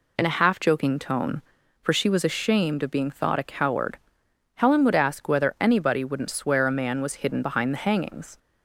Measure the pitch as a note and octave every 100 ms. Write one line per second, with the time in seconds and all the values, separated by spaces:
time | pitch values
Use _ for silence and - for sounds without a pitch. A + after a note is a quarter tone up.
0 | _ - E3 - F3 F#3+ - D#3 C#3 C#3
1 | - C3 - D3+ _ _ _ _ - D#3
2 | G#3 F#3+ E3 - - A3 E3 D3 C#3+ C#3+
3 | C3+ - D#3 C#3 - - C#3 A#2 A#1 -
4 | _ _ _ _ _ - A#3+ D4+ C4 F3
5 | C#3 - - D3 C#3 - G#3+ A#3 C#3+ B2+
6 | C3 C#3 - - D3+ C#3 C3 C3+ B2+ C3
7 | C3+ - C#3 B2+ B2+ A#2+ A#2+ C#3+ G3+ G#3
8 | - - - - _ _